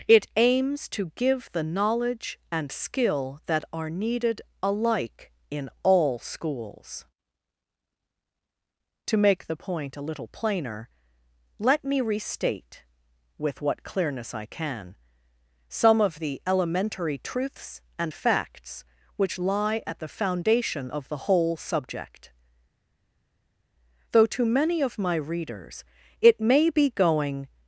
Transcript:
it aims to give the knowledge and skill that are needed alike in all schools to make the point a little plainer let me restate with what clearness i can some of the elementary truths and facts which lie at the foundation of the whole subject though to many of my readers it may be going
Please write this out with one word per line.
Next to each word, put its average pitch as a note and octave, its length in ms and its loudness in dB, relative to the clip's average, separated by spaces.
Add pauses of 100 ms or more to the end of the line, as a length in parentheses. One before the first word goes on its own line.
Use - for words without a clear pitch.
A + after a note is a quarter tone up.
it A3 280 8
aims C4 540 2
to F3+ 260 -4
give B3+ 380 0
the E3 100 0
knowledge A3+ 760 -2 (120)
and D#3 200 -4
skill D3+ 760 -2
that D#3 260 0
are D#3+ 180 -6
needed A3+ 520 -2 (200)
alike G3+ 680 -2 (180)
in C#3 200 -4 (140)
all E3 340 4
schools - 880 -8 (2000)
to G#3+ 100 0
make G3+ 280 4
the D#3+ 120 -4
point D3+ 400 -6
a C#3+ 40 -8
little C#3+ 260 -6
plainer C3 640 -4 (680)
let B3+ 240 0
me C#4 180 -2
restate G#3 840 -4 (540)
with D3 240 -4
what D3 220 -2
clearness C#3+ 500 -4
i A2 120 -6
can A2 500 -8 (720)
some A3+ 320 4
of F#3 200 0
the D3 260 -4
elementary F3+ 720 0
truths - 640 -8 (160)
and E3 160 -4
facts - 760 -4 (300)
which F#3+ 240 -2
lie G#3 480 0
at A3 120 -8
the G#3 100 -8
foundation F3+ 840 0
of D3 180 -6
the C#3+ 160 -6
whole E3+ 320 2
subject - 800 -8 (1800)
though A3+ 160 8
to - 180 0
many D4+ 360 2
of B3+ 160 -2
my F3+ 180 0
readers C#3+ 680 -6 (380)
it A3+ 180 8
may C4+ 300 4
be C#4+ 220 4
going D3 560 2 (200)